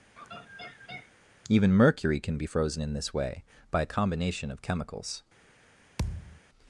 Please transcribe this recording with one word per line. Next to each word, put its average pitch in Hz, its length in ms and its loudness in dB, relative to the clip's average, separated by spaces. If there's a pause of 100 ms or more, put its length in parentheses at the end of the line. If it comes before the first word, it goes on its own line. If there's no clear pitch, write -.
(1500)
Even 104 240 6
mercury 95 460 4
can 80 180 -4
be 76 100 -4
frozen 78 380 -2
in 73 120 -4
this 71 200 -6
way 69 300 -2 (260)
by 82 120 2
a 76 40 0
combination 87 640 -2
of 67 100 -12
chemicals. - 640 -6 (1500)